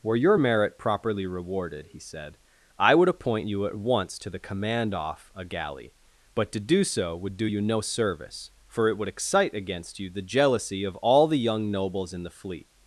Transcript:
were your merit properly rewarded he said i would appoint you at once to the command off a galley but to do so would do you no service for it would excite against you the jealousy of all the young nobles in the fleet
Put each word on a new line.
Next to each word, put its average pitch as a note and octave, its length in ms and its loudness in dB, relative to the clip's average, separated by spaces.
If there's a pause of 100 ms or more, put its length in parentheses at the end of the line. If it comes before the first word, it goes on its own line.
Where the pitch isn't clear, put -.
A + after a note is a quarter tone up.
were A2 120 0
your E3+ 220 4
merit A2+ 420 2
properly G2+ 480 -2
rewarded F2 640 -6
he - 120 -18
said D#2 380 -14 (400)
i G#2+ 160 8
would F3 160 8
appoint A2 380 -2
you G2+ 180 -2
at G#2 100 -4
once G#2+ 440 0
to G2+ 100 -10
the F2+ 100 -10
command G#2+ 540 -2
off D#2 420 -8
a F#2 80 -12
galley D2+ 480 -8 (420)
but A2 200 0
to A2 60 -2
do D#3+ 240 4
so F2 320 -2
would F#2+ 200 -8
do A2 100 0
you G#2 160 0
no G#2+ 220 0
service - 720 -4 (160)
for A2+ 200 2
it A2+ 80 2
would G2+ 120 -4
excite F#3 480 0
against F#2 420 -8
you F#2+ 120 -8
the G2 120 -8
jealousy G#2+ 640 0
of F#2 140 -6
all C3+ 280 6
the D#3 120 0
young A2 340 0
nobles F#2+ 420 -4
in F2 80 -8
the E2+ 80 -10
fleet - 380 -12 (180)